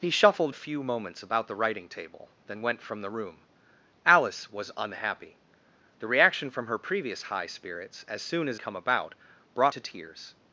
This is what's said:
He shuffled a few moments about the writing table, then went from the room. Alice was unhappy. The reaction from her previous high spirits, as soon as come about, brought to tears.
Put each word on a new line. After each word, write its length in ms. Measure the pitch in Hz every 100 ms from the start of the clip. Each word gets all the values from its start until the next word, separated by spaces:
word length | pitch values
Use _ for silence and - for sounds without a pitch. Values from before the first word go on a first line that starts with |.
He 80 | 175
shuffled 460 | - 208 196 156
a 60 |
few 280 | 131 151 147
moments 380 | 131 120 95 80
about 260 | 95 113 110
the 80 |
writing 320 | 104 110 104 87
table, 440 | - 82 82 - _ -
then 160 | 104
went 180 | 117 117
from 220 | - 107
the 80 | 101
room. 320 | 113 98 80 _ _ _ _ _ _ 165
Alice 440 | 175 117 - -
was 200 | 104 101
unhappy. 640 | - 104 92 107 95 82 _ _ _ _ _ _ _
The 80 | 113
reaction 420 | 127 180 - 139
from 160 | 123
her 140 | 117 110
previous 440 | - 196 135 92
high 220 | - 98
spirits, 580 | 87 - 95 85 92 -
as 180 | - 104
soon 260 | - 170 151
as 100 |
come 220 | 110 - 95
about, 400 | 123 120 80 - - - _
brought 200 | - 135
to 100 | 139
tears. 540 | - 92 80 - - _ _